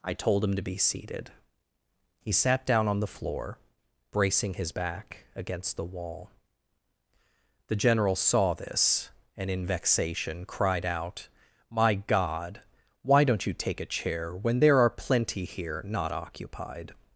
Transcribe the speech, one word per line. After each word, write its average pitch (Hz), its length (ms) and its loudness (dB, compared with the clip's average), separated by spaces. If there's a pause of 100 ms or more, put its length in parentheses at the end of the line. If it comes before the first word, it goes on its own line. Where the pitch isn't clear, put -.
I 90 100 -4
told 101 300 2
him 98 120 0
to 98 60 -2
be 95 160 -6
seated. - 540 -4 (880)
He - 120 -6
sat 131 340 2
down 113 220 4
on 101 120 2
the 104 80 0
floor, 78 520 -6 (520)
bracing 98 440 0
his 87 160 -4
back - 560 -8 (100)
against 95 420 -6
the 87 80 -4
wall. 87 460 -8 (1400)
The 110 100 -2
General 107 380 4
saw 95 400 2
this, - 560 -2 (260)
and 95 140 -4
in 92 160 -2
vexation 87 800 -2
cried 92 400 -2
out, 85 440 -6 (420)
'My 113 240 2
God, 90 640 -2 (420)
why 139 220 6
don't 117 220 2
you 95 60 0
take - 280 -4
a 82 40 -2
chair 82 500 -4
when 117 260 2
there 143 200 8
are 120 100 8
plenty 117 560 0
here 82 400 -6
not 98 260 -2
occupied?' 82 800 -8 (240)